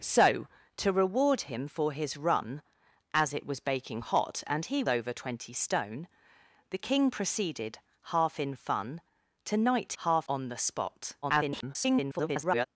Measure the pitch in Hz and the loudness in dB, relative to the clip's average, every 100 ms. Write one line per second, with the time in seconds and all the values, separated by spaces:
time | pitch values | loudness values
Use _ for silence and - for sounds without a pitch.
0 | - - 165 117 - - _ - 202 185 | 4 6 6 4 -4 -16 _ -2 2 4
1 | 190 214 285 269 - 123 143 - 151 139 | 2 4 4 4 0 -6 -6 -2 -2 0
2 | 151 147 160 135 110 143 _ _ _ _ | -6 -2 0 0 0 -10 _ _ _ _
3 | _ 156 151 143 - 139 - 135 - 117 | _ 0 0 -2 -4 -4 -2 -4 -4 -8
4 | - 170 - - - 151 160 277 214 120 | 0 0 0 -6 -4 -4 -2 -2 0 0
5 | 117 120 127 120 - 120 - 175 104 117 | -2 -6 -6 -6 -8 -8 -2 -2 -2 -8
6 | 175 _ _ - _ _ _ 190 - 277 | -12 _ _ -20 _ _ _ -10 0 2
7 | 277 - 190 - 185 143 110 - _ _ | 2 2 -4 -2 -4 -4 -8 -8 _ _
8 | - 170 165 - 139 135 - 117 104 165 | -2 2 2 0 -4 -4 -2 -2 -2 -10
9 | _ _ _ _ - 214 233 247 - - | _ _ _ _ -2 2 4 2 -2 -4
10 | 170 160 - 139 131 120 - - 98 _ | 2 2 2 -4 -4 -4 -4 -2 -4 _
11 | - - 143 151 143 - 131 139 262 262 | -14 -6 0 2 2 -2 -6 -2 2 2
12 | 139 - 156 143 160 185 - | 0 -2 -2 0 2 0 0